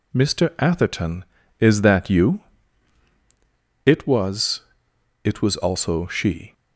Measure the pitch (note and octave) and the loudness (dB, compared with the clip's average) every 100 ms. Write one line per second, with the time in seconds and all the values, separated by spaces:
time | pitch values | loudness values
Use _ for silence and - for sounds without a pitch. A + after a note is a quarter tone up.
0 | _ B2+ C#3+ - E3+ - D3 F3 G#2+ - | _ -2 -2 0 -2 0 -2 0 -2 -2
1 | E2 F2 - _ _ _ A2+ G#2 G#2 F#2+ | -6 -8 -14 _ _ _ 2 4 4 2
2 | - F#2 G2 G3 _ _ _ _ _ _ | 2 2 2 0 _ _ _ _ _ _
3 | _ _ _ _ _ _ _ _ - D#3 | _ _ _ _ _ _ _ _ 2 2
4 | - B2 F#2+ G2+ - - _ _ _ _ | 0 -2 -2 -4 -6 -8 _ _ _ _
5 | _ _ G#2+ - G#2+ - F2+ F2+ - E2 | _ _ -6 -2 -2 -2 -4 -4 -4 -4
6 | F2 - G#2+ F2 G2+ _ _ | -4 -4 -4 -6 -14 _ _